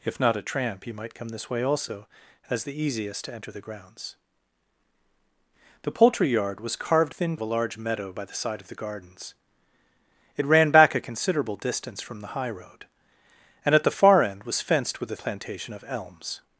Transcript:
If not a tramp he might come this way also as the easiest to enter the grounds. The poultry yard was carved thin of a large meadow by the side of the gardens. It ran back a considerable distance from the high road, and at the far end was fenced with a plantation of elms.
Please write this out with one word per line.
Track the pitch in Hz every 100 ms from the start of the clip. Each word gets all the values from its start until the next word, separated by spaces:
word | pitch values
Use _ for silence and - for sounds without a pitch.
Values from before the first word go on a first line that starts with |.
If | - -
not | 127 110
a |
tramp | - 139 123 92
he | 120
might | 107 113
come | - 117
this | 113 -
way | 120
also | 127 147 - 101 107 - - _ _
as | 117
the | - 143
easiest | 151 113 104 101
to | -
enter | 117 113
the | 104
grounds. | 104 107 92 113 - - _ _ _ _ _ _ _ _ _ _ _ _ _ _ _ _
The | -
poultry | - 240 - 165
yard | 113 101 98
was | 113
carved | - - 160 156
thin | - 170
of | 160
a | 110
large | 113 113 113
meadow | 113 110 98
by | 95
the | 98
side | - 117 107
of | 92
the |
gardens. | - 107 104 90 92 - _ _ _ _ _ _ _ _ _ _ -
It | 139
ran | 160 156
back | 160 156
a | 127
considerable | - 117 - 160 110 101
distance | 127 117 - 98
from | - 110
the | 101
high | 139 127
road, | 95 90 - - _ _ _ _ _ _ _
and | 147
at | 151
the | 143
far | - 196 190
end | 110 98
was | 117 -
fenced | - 156 123 -
with | 113
a | 107
plantation | - 101 - 98 -
of | 104 -
elms. | 123 98 85 - - _